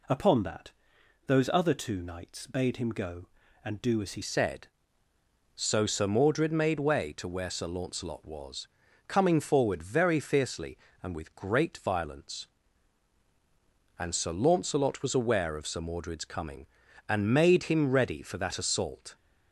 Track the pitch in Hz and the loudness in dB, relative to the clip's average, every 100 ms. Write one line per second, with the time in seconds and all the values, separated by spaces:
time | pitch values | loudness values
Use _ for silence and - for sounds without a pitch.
0 | - 135 202 135 90 80 - _ _ _ | -2 2 6 4 2 -8 -18 _ _ _
1 | _ _ - 135 127 175 175 - - 95 | _ _ 4 4 6 2 2 0 -2 -6
2 | 87 85 - - - 131 127 117 120 110 | -6 -12 -14 -16 -8 -2 -2 0 -4 -4
3 | 92 87 92 _ _ _ - 104 123 110 | -6 -8 -14 _ _ _ -8 -4 0 0
4 | 98 - - 147 101 67 - _ _ _ | 0 -8 -4 0 -2 -2 -16 _ _ _
5 | _ _ _ _ _ - - 113 107 - | _ _ _ _ _ -8 0 2 2 2
6 | 101 107 147 151 160 160 156 151 147 143 | 2 4 4 4 0 2 0 0 0 0
7 | 78 - 92 90 90 - 85 90 90 - | -2 -8 -6 -4 -4 -6 -6 -6 -6 -8
8 | 85 76 - 76 69 - - _ _ _ | -8 -10 -12 -12 -12 -14 -14 _ _ _
9 | - 202 190 160 - 143 113 85 87 139 | -2 2 4 4 4 4 4 0 -2 0
10 | 180 160 - 143 127 - 71 - - _ | 2 2 2 0 0 -4 -10 -12 -20 _
11 | 95 82 80 - 95 120 175 - - 90 | -8 -8 -10 -10 0 0 0 -2 -2 -2
12 | 78 69 - - - _ _ _ _ _ | -4 -10 -14 -14 -14 _ _ _ _ _
13 | _ _ _ _ _ _ _ _ _ - | _ _ _ _ _ _ _ _ _ -8
14 | 87 - 90 85 139 175 - 147 135 - | -4 -2 -4 2 2 2 0 0 -2 -2
15 | 131 135 117 107 82 76 76 85 82 85 | -2 0 2 2 0 -4 -6 -6 -6 -6
16 | 82 80 - - 78 67 - _ _ - | -6 -10 -8 -8 -8 -10 -18 _ _ -20
17 | - 107 101 135 170 180 - 160 143 131 | -2 0 4 6 6 6 4 2 4 4
18 | 120 76 - 90 90 - - - 85 67 | 2 -2 -8 -6 -4 -4 -2 -2 -2 -6
19 | - - _ _ _ | -18 -20 _ _ _